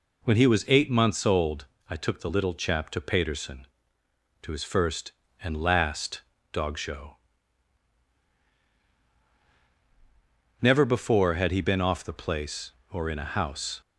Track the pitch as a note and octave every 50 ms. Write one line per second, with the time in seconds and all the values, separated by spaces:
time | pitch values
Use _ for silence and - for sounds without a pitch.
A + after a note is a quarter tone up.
0 | _ _ _ _ _ - A2 G#2+ C3 C3 A2+ G2 - - C3+ C#3 C#3+ - B2 A#2
1 | A2+ A2 F#2+ - - A2 F#2+ F2+ E2 D2+ D#2 D2+ - _ _ _ _ - F2+ E2
2 | - - G2+ - - F2 E2 G2 F#2+ F#2 E2+ - - - E2+ D#2 D#2 - - -
3 | - - - F#2 E2 D2+ D2 - - - C#2+ C2+ C2+ _ _ _ _ _ _ _
4 | _ _ _ _ _ _ _ _ - - D#2+ D2+ - - - G2+ F2 E2 D#2 -
5 | - - _ _ _ _ _ _ - F2 D#2 D2+ D#2+ F2 F2+ F2 D#2+ D2+ D2 -
6 | - - - - _ _ _ _ _ _ - F2 D#2 D2+ D2 - - - D2 D2
7 | D2+ D2+ - _ _ _ _ _ _ _ _ _ _ _ _ _ _ _ _ _
8 | _ _ _ _ _ _ _ _ _ _ _ _ _ _ _ _ _ _ _ _
9 | _ _ _ _ _ _ _ _ _ _ _ _ _ _ _ _ _ _ _ _
10 | - _ _ _ _ _ _ _ _ _ _ _ B2 B2 C3 C#3+ D3 A#2+ B2+ A2+
11 | - - A#2 G2+ F#2+ F2 E2 F2 F#2 F2 F2 G2 E2 G2 G2 F#2+ F2+ F#2 F2 -
12 | - - D2+ - - - E2 D2+ D2 C#2+ - - - - _ _ _ _ - F2
13 | D#2+ D#2+ D#2 D2 C#2+ - - G#2+ F2 D2 C#2 - - - - - _ _ _